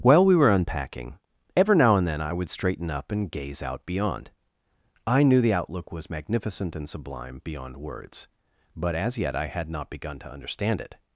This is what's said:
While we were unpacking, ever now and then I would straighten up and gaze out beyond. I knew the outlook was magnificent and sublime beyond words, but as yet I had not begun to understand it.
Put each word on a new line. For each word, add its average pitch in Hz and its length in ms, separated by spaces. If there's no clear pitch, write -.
While 156 220
we 190 100
were 151 140
unpacking, 69 680
ever 202 200
now 120 200
and 92 120
then 76 140
I 76 120
would 87 160
straighten 85 400
up 71 220
and 104 180
gaze 69 320
out 65 240
beyond. 90 460
I 127 160
knew 131 200
the 117 120
outlook 87 380
was 82 180
magnificent 95 680
and 76 140
sublime 65 540
beyond 65 340
words, 62 500
but 82 200
as 117 240
yet 71 160
I 73 100
had 80 240
not 78 220
begun 73 280
to 64 120
understand 71 500
it. - 140